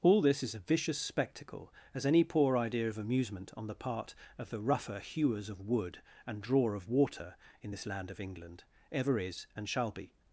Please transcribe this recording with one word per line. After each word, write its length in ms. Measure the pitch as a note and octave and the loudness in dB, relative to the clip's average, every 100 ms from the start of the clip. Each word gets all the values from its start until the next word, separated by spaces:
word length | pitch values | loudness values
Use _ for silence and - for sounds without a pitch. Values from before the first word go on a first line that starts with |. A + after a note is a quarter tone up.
All 180 | F3 G#3 | 8 6
this 200 | C#3+ C#3 | 6 2
is 140 | A#2 | -2
a 40 | G#2+ | -6
vicious 380 | - D#3+ - D3 | 0 0 2 -4
spectacle 720 | - - B2+ - - - - - - | -4 -2 -4 -6 -12 -12 -12 -20 -12
as 140 | B2+ C#3 | -2 4
any 160 | E3+ | 6
poor 340 | E3 D#3+ C#3 B2+ | 6 4 4 4
idea 320 | A#2 A#2 A2+ | 2 0 -2
of 80 | G#2+ | -2
amusement 540 | G#2+ B2+ A#2 F#2+ F#2+ | 0 0 0 -6 -10
on 120 | - G#2+ | -8 -8
the 80 | |
part 400 | G#2+ - A2+ - - - - | -6 -4 -4 -6 -14 -18 -12
of 100 | A2+ | -8
the 100 | A2 | -4
rougher 380 | A2 C3+ - G2 | 0 0 0 -10
hewers 500 | - - D3 G#2 G2+ | -8 0 2 0 -6
of 120 | F#2 | -10
wood 420 | G2 A#2 F2+ - - - | 0 0 0 -8 -20 -16
and 160 | - G#2+ | -10 -10
drawer 320 | G2+ C3+ A#2 | 2 4 4
of 140 | G2+ F2+ | 0 0
water 480 | B2+ C#3 - F2 - - _ | 2 2 0 -12 -14 -20 _
in 100 | G#2 | -10
this 160 | G2+ | -8
land 240 | G#2 G2 F#2 | -6 -6 -6
of 120 | F#2+ | -8
England 420 | F#2+ F#2 E2+ F2 _ _ _ | -8 -10 -12 -16 _ _ _
ever 260 | D3 C3 A#2+ | -2 0 0
is 280 | F#2 - - - | 0 -6 -10 -8
and 120 | G#2+ | -4
shall 220 | C3 A2+ | -2 -2
be. 220 | G2 F2 _ _ | -4 -14 _ _